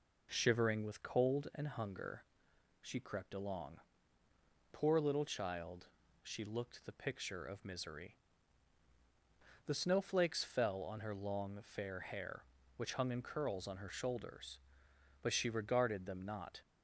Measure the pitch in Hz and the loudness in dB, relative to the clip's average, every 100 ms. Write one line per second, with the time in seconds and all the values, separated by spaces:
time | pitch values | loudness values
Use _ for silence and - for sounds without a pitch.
0 | _ _ - - 123 113 113 107 107 - | _ _ -6 4 6 8 6 4 -2 -6
1 | - 127 127 143 139 - 147 123 104 92 | 0 4 4 2 -2 -6 -4 -2 -4 -4
2 | 50 - - _ _ _ _ _ - 123 | -6 -8 -12 _ _ _ _ _ -6 -6
3 | - 101 - 98 101 95 71 80 - _ | -4 -8 -4 -4 -2 -4 -4 -12 -20 _
4 | _ _ _ _ _ _ _ - 151 160 | _ _ _ _ _ _ _ 2 4 6
5 | 147 143 147 - 95 87 85 90 - _ | 6 2 0 -2 -2 -2 -4 -10 -14 _
6 | _ _ - - 104 113 120 - - - | _ _ -10 -6 -2 -2 -4 -8 -14 -6
7 | - 131 - 92 69 101 98 87 - 76 | -6 -4 -6 -6 -6 -8 -8 -6 -6 -8
8 | 92 - _ _ _ _ _ _ _ _ | -12 -18 _ _ _ _ _ _ _ _
9 | _ _ _ _ - - - 147 175 190 | _ _ _ _ -20 -12 -4 0 4 2
10 | 190 190 175 - - - 113 95 85 107 | 4 4 4 2 -2 2 2 2 -4 -4
11 | 107 101 101 101 98 101 - - 98 92 | -4 -2 0 0 -2 -6 -8 -6 -4 -4
12 | - 104 90 - - - - - 117 - | -6 -6 -6 -8 -14 -20 -20 -6 -4 0
13 | 127 123 - 151 139 95 98 92 95 - | 0 0 -4 -2 0 -2 -4 -6 -8 -2
14 | 127 123 - - - - - - - - | -2 -2 -6 -12 -14 -14 -18 -20 -20 -20
15 | - - 120 - 120 113 110 123 123 101 | -20 -2 0 2 2 0 4 6 6 2
16 | 92 92 95 107 85 - _ _ | -2 -4 -4 -4 -6 -12 _ _